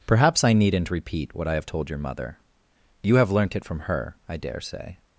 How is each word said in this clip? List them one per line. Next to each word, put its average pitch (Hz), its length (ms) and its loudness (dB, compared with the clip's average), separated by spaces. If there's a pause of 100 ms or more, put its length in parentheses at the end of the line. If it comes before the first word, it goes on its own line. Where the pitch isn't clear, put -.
'Perhaps 127 380 4
I 117 100 6
needn't 98 360 4
repeat - 460 -4
what 80 120 -4
I 80 80 -2
have 76 100 -4
told 78 240 -4
your 73 100 -6
mother. 65 400 -8 (640)
You 107 120 4
have 123 160 4
learnt 101 240 2
it 104 100 -6
from 82 160 -6
her, 76 360 -4 (120)
I 85 80 -8
dare 69 240 -8
say. - 400 -14 (180)